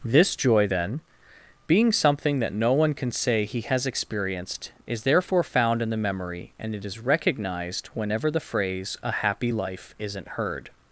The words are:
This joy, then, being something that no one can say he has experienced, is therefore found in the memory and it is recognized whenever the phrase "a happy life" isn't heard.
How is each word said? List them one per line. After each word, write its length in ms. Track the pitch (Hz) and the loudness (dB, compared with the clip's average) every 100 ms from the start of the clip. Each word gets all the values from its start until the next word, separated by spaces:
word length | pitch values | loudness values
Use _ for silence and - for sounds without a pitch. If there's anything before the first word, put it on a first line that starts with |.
This 320 | 113 127 185 | 4 4 4
joy, 320 | - 131 110 | 2 4 4
then, 360 | 104 90 87 143 _ _ _ - - _ - | 4 0 -2 -4 _ _ _ -20 -20 _ 2
being 260 | 180 233 | 4 4
something 460 | - 147 143 147 143 | 4 2 2 0 0
that 160 | 110 | 0
no 180 | 104 113 | 2 2
one 220 | 139 156 | 4 2
can 180 | 143 123 | 0 -4
say 320 | - - 113 | -2 0 2
he 160 | 104 120 | 0 -4
has 220 | - 131 | -2 -2
experienced, 840 | 131 - - 107 95 92 90 - - _ - | 0 -4 -4 -4 -2 -4 -6 -12 -14 _ -8
is 160 | 113 | -2
therefore 400 | 135 156 - 180 | 2 2 4 0
found 400 | 160 135 117 117 | 2 2 2 2
in 80 | 113 | 0
the 60 | 110 | 0
memory 540 | 107 95 90 87 107 - | -2 -2 -6 -8 -10 -10
and 160 | 110 | -8
it 100 | 107 | -6
is 140 | 101 110 | -8 -6
recognized 880 | 117 165 - 131 98 90 87 90 - | -2 0 0 -2 -4 -4 -6 -8 -8
whenever 380 | - 107 107 151 | -6 -2 0 0
the 100 | 156 | -2
phrase 560 | - 110 95 92 95 - | -2 -2 0 -2 -6 -6
"a 80 | 120 | -6
happy 420 | 107 107 101 120 | -2 -2 0 -2
life" 420 | 113 95 92 - - | -2 -4 -8 -14 -10
isn't 300 | 104 98 - | -8 -8 -8
heard. 400 | - 104 71 - _ _ | -6 -4 -6 -10 _ _